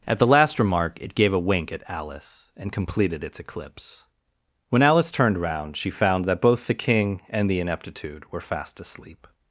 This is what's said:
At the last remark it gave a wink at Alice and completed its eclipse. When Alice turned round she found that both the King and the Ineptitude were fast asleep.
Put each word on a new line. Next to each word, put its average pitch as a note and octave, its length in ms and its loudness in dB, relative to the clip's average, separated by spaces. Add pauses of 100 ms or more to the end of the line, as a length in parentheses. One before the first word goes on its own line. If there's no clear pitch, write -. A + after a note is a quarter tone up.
At A2 100 0
the A#2 100 4
last D3 320 6
remark F2 400 0
it F#2+ 160 -12
gave G#2 180 4
a F#2 60 2
wink F2 320 0
at - 160 -12
Alice D2+ 680 -12
and G2 140 -8
completed F2+ 520 -2
its D2+ 160 -12
eclipse. - 640 -16 (640)
When A#2+ 120 4
Alice D#3+ 300 4
turned A2 260 2
round D#2 400 -6
she F#2 140 -4
found F#2 340 2
that F2+ 160 0
both A#2+ 240 2
the - 80 -2
King G#2 560 0
and G#2 200 0
the F#2 100 0
Ineptitude D#2+ 720 -8
were E2+ 100 -8
fast - 380 -8
asleep. - 480 -16 (240)